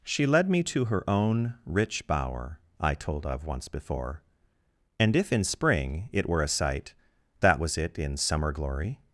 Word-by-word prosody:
She 145 - +1
led 160 +7 +5
me 175 -2 +4
to 155 -7 0
her 100 -5 -2
own 110 +4 +1
rich 100 +7 -1
bower, 65 +1 -4 0.2
I 75 -2 +2
told 75 -1 -6
of 70 +2 -5
once 70 -5 -7
before; 65 +3 -7 0.8
and 110 +4 +5
if 185 -2 +2
in 110 -5 +3
spring 85 - +1
it 100 -4 0
were 85 -2 +2
a 75 - 0
sight, 70 - -1 0.5
that - - +6
was 80 -1 -1
it 80 +1 -4
in 70 -3 -4
summer 75 +2 +1
glory? 75 - -5
80 Hz, 175 wpm, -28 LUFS, 70-110 Hz, 0.8 s, that